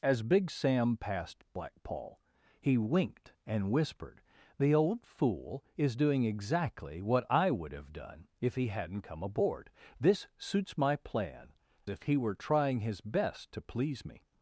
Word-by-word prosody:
As 135 -4 +3
Big 185 - +4
Sam 125 -6 +2
passed 100 -6 -6
Black - - -8
Paul - - -9 0.4
he 135 -2 +4
winked 160 +12 0
and 105 -3 -1
whispered: 150 +3 -1 0.4
"The 140 +2 +5
old 170 +10 +3
fool 135 - -2
is 145 -6 +2
doing 140 -2 +4
exactly 105 - -2
what 120 +4 +2
I - - +5
would - - -2
have 75 0 -13
done 80 +4 -14
if 125 0 0
he 130 -1 0
hadn't 100 -2 -5
come 80 -2 -11
aboard. 100 0 -1 0.3
This 190 +6 +4
suits 200 -2 -2
my 140 0 +4
plan 85 - -6 0.4
if 100 - -8
he 145 -1 +3
were 110 -8 0
trying 140 -2 +2
his 110 -3 -4
best 105 - -2
to - - -9
please 135 +1 -4
me." - - -14
120 Hz, 160 wpm, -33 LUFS, 100-145 Hz, 0.4 s, The